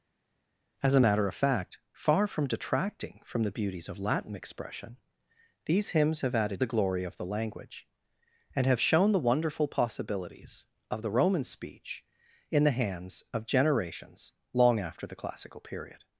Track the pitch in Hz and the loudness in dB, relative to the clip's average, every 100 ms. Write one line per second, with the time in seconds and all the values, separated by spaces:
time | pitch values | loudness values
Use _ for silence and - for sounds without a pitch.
0 | _ _ _ _ _ _ _ _ 135 135 | _ _ _ _ _ _ _ _ 4 6
1 | 117 104 101 - 143 117 87 - _ - | 6 4 0 0 0 0 -4 -14 _ -4
2 | - 165 208 - 139 110 - 131 196 _ | 2 2 2 -2 -2 -2 -2 -2 -2 _
3 | - - - - 107 113 101 90 90 95 | -10 -10 -6 -2 0 0 -4 -2 -6 -4
4 | 98 139 - 101 - - - - - 123 | -2 -2 -4 -6 -6 -6 -10 -10 -14 -16
5 | _ _ _ _ _ _ - 185 202 160 | _ _ _ _ _ _ -2 2 4 4
6 | 151 160 131 120 104 98 - 113 95 92 | 2 2 0 0 0 -2 0 2 0 0
7 | 90 - 90 104 113 101 95 - _ _ | -4 -6 -4 -4 -4 -8 -14 -18 _ _
8 | _ _ _ _ _ - 127 127 - 165 | _ _ _ _ _ -2 2 2 4 4
9 | 208 202 123 143 160 - 147 - 113 - | 4 4 2 2 0 -2 -2 2 0 -2
10 | 110 101 90 - - - - _ _ 110 | -2 -4 -4 -12 -12 -12 -12 _ _ -4
11 | 110 110 175 185 123 - 78 - - - | 0 2 4 2 0 -2 -6 -12 -14 -14
12 | _ _ _ _ _ 151 151 123 107 90 | _ _ _ _ _ 2 4 2 -2 -2
13 | 92 - - 113 110 131 139 127 87 - | -4 -6 -4 -6 2 2 4 2 -2 -8
14 | - - - _ _ 123 123 113 87 - | -12 -10 -10 _ _ 4 4 4 -2 -6
15 | - - 87 - - - - 92 78 - | -10 -8 -8 -8 -10 -12 -10 -10 -10 -16
16 | _ | _